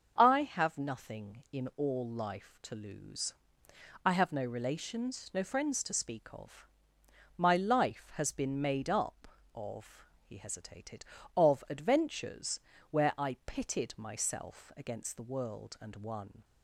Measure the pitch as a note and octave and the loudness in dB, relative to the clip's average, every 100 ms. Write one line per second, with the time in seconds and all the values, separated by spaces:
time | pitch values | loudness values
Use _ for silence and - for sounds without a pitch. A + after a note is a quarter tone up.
0 | _ - A#3+ C4+ D4 - D#3+ - C#3+ B2+ | _ 8 8 8 2 0 0 0 -4 -6
1 | - A2 G2+ A2+ - C#3 B2+ - C#3+ B2+ | -8 -10 -10 -14 -10 -6 -6 0 0 0
2 | A#2+ A#2 G#2+ G2 - _ - A2 G#2 G2 | -2 -4 -4 -6 -12 _ -12 -10 -10 -12
3 | G2 G2+ - - _ _ - - - - | -12 -8 -8 -8 _ _ -20 -20 -20 -2
4 | F#3+ F3+ F3+ C#3+ B2 A#2+ B2 E3 - A#3 | 0 4 4 2 -2 -2 -2 -2 -6 -4
5 | B3+ B3+ - F#3 F#3+ C4+ D4 C4 - - | -4 -6 -6 -4 -2 0 0 -2 -2 -4
6 | - A2+ - - - - - _ _ _ | -4 -10 -12 -14 -14 -18 -20 _ _ _
7 | _ - - - F3 F3+ G3 B3 C#3+ - | _ -20 -18 2 6 6 6 4 4 0
8 | - - D3 - C3+ C#3 C#3+ C#3 C3 G3+ | -12 -4 -4 0 -2 0 0 0 2 0
9 | - _ - - _ A#2+ G#2 G#2+ - - | 0 _ -20 -20 _ -10 -8 -10 -14 -20
10 | - _ _ G#2 G#2 F2+ - E2+ - A2 | -20 _ _ -16 -12 -12 -12 -18 -16 -18
11 | - - - - D#3+ C3+ - C#3+ D#3 C#4+ | -18 -20 -4 8 8 8 -2 -2 4 4
12 | D#4 - - - - - _ - - D3+ | 4 -4 -8 -8 -8 -8 _ -20 0 4
13 | D3 - C#3 B2+ - - - - A2+ - | 4 2 -4 -4 -8 -6 -4 -4 -4 -8
14 | A2 A2 - - F2+ - - - C3+ A2+ | -10 -4 -4 -4 -10 -14 -20 -12 -8 -8
15 | - - A#2 C3 A#2+ G#2 G#2+ - A2 G2+ | -8 -10 -6 -4 -4 -8 -12 -14 -14 -10
16 | G#2+ A2 G2 A2 - _ | -8 -8 -10 -18 -20 _